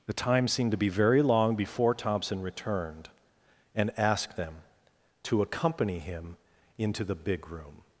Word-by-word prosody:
The -, -, -3 dB
time 125 Hz, 0 st, +2 dB
seemed 120 Hz, -1 st, +2 dB
to 110 Hz, -, +1 dB
be 105 Hz, -1 st, +2 dB
very 110 Hz, +8 st, +5 dB
long 115 Hz, -5 st, +4 dB
before 115 Hz, +3 st, +1 dB
Thompson 105 Hz, -4 st, -2 dB
returned 90 Hz, -4 st, -6 dB, 0.7 s
and 105 Hz, +1 st, +1 dB
asked 105 Hz, -1 st, +1 dB
them 80 Hz, -4 st, -7 dB, 0.7 s
to 110 Hz, -, +2 dB
accompany 110 Hz, -, -1 dB
him 85 Hz, +1 st, -11 dB, 0.4 s
into 110 Hz, 0 st, -2 dB
the 100 Hz, -1 st, -4 dB
big 90 Hz, 0 st, -5 dB
room. 80 Hz, -3 st, -15 dB
105 Hz, 150 wpm, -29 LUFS, 90-115 Hz, 0.7 s, very